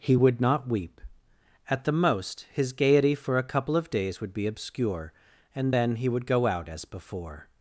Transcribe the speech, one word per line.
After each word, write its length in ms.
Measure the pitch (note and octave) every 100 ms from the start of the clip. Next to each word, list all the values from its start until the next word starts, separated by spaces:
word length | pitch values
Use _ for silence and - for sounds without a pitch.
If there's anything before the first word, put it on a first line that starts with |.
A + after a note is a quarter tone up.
He 120 | -
would 260 | B2+ C3 A#2+
not 260 | B2 D3 B2
weep; 360 | A2+ E2+ - - - _ _ _ _ -
at 140 | C3
the 80 | C#3+
most 560 | D#3 F3 G#2 - - -
his 180 | - C3
gaiety 440 | B2+ C#3 C#3+ C#3 D3
for 220 | - B2+
a 60 |
couple 320 | B2+ C#3+ C3+ D#3+
of 140 | D#3+
days 320 | A2 F#2+ F2+
would 100 | G2+
be 160 | G2+ G#2
obscure, 640 | G#2+ - - A2+ E2+ D#2+ _ _ _ _
and 200 | C3+ C3
then 240 | B2+ A#2+
he 120 | A#2 B2+
would 200 | A#2+ B2
go 180 | B2
out 240 | A#2+ F2+ D#2+
as 160 | D#2+
before. 640 | - - - F#2+ E2 D2+ - _